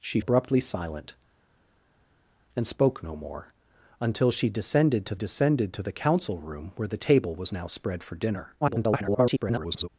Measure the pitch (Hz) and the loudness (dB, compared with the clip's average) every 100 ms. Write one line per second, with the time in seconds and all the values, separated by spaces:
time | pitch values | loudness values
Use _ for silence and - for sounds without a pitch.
0 | - 113 - 123 - 131 - 90 85 76 | 0 -2 2 2 4 2 2 0 -4 -8
1 | - - _ _ _ _ _ _ _ _ | -12 -20 _ _ _ _ _ _ _ _
2 | _ _ _ _ _ - 113 - 135 135 | _ _ _ _ _ -4 -2 2 2 2
3 | 82 78 76 73 - _ _ _ _ _ | -10 -10 -10 -12 -14 _ _ _ _ _
4 | 117 - 127 - 117 104 - 147 151 117 | -4 2 2 2 -2 0 2 4 4 2
5 | - 95 104 - 143 143 98 - 98 - | -2 -6 -6 0 2 2 0 -2 -8 -2
6 | 202 220 - 87 76 76 82 - 104 104 | 0 2 0 -6 -8 -10 -10 -6 -6 -4
7 | - 135 101 82 92 90 85 - 107 87 | 6 6 4 -4 -4 -4 -4 -4 -2 -6
8 | - 82 110 95 - _ 143 117 110 107 | -8 -4 -2 -2 -8 _ 0 2 2 2
9 | 98 101 123 - 98 - 82 90 - | 2 2 4 2 0 -2 -2 -6 -6